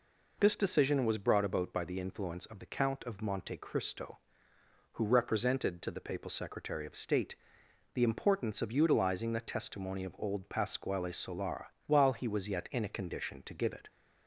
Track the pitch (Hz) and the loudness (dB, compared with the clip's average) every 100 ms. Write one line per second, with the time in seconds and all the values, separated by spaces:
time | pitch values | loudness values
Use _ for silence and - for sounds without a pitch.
0 | _ _ _ - 208 - 202 - 139 143 | _ _ _ 2 4 4 2 4 4 4
1 | 117 107 101 104 98 95 90 90 85 92 | 2 2 4 4 4 0 0 -4 -4 -4
2 | 92 - 92 87 - 98 95 - 139 135 | -4 -4 -4 -4 -8 -14 -12 -2 -2 -2
3 | 120 101 107 98 - 90 - 131 - - | -8 -4 -2 -2 -4 -10 -4 -4 -4 -8
4 | - - _ _ _ _ _ _ _ - | -10 -12 _ _ _ _ _ _ _ -2
5 | 107 123 - 107 120 131 104 87 - 90 | 4 4 6 2 2 2 0 -2 -6 -6
6 | - 92 92 - 85 - - 82 76 - | -6 -6 -4 -4 -4 -8 -4 -4 -4 -6
7 | - 143 101 - _ - _ _ _ 127 | 0 0 0 -10 _ -20 _ _ _ 2
8 | 120 113 202 196 110 - 107 123 160 127 | 2 4 2 2 0 -2 -2 2 4 4
9 | 92 92 113 113 - 110 - 104 95 95 | 4 0 -2 -2 -2 -6 -6 -6 -4 -4
10 | 92 - 107 101 95 120 101 - - 98 | -6 -4 -2 -2 -2 -2 -2 -4 -2 -2
11 | 90 87 - 90 95 76 - _ - 147 | -2 -2 -4 -2 -4 -4 -10 _ 2 4
12 | 135 123 120 104 95 92 - 123 107 - | 6 2 -2 -2 0 -4 -2 -4 -2 -4
13 | 87 80 - 67 - - - - - _ | -4 -4 -6 -8 -12 -2 -2 -2 -16 _
14 | _ _ | _ _